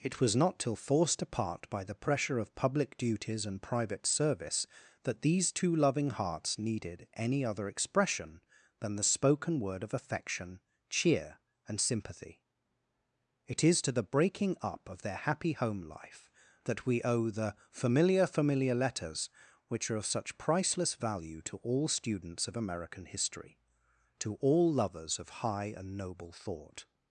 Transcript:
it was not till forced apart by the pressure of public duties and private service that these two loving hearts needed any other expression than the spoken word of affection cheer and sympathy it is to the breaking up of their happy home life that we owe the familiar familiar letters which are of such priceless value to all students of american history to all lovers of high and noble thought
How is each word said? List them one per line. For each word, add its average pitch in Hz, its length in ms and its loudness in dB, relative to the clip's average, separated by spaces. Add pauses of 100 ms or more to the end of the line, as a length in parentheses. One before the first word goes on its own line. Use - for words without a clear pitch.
it - 180 -4
was 110 160 4
not 165 220 4
till 117 180 -2
forced 147 460 2
apart 95 480 -4
by 101 140 -4
the 95 120 -8
pressure 139 440 0
of - 160 -6
public 135 420 0
duties 110 480 -2
and 98 160 -6
private 113 460 -4
service 123 580 0 (380)
that - 180 -4
these 170 300 2
two 175 240 0
loving 143 340 2
hearts 92 480 -4
needed 107 560 -4
any 127 320 0
other 104 220 -2
expression 90 760 0 (380)
than 104 160 -4
the 104 160 2
spoken 147 480 4
word 95 240 -2
of 107 100 -6
affection 92 680 -6 (300)
cheer 80 480 2 (300)
and 107 120 -2
sympathy - 640 -4 (1040)
it - 180 -2
is 165 200 6
to 143 80 0
the 117 180 0
breaking 180 520 2
up - 280 -6
of 95 140 -12
their 95 140 -4
happy 151 340 -2
home 107 320 -2
life - 480 -16 (320)
that - 240 -4
we 120 160 2
owe 120 260 2
the 107 260 -2 (140)
familiar 175 560 4
familiar 135 500 2
letters 117 540 -2 (380)
which - 240 -4
are 113 60 0
of 104 80 -6
such - 320 -4
priceless 175 580 0
value 82 480 -6
to - 140 -10
all 131 300 0
students 90 600 -4
of 95 100 -8
american 90 480 -6
history - 540 -8 (580)
to 104 240 -6
all 160 300 6
lovers 87 480 0
of - 240 -12
high 104 300 -2
and 95 220 -10
noble 90 360 -8
thought 80 540 -8 (240)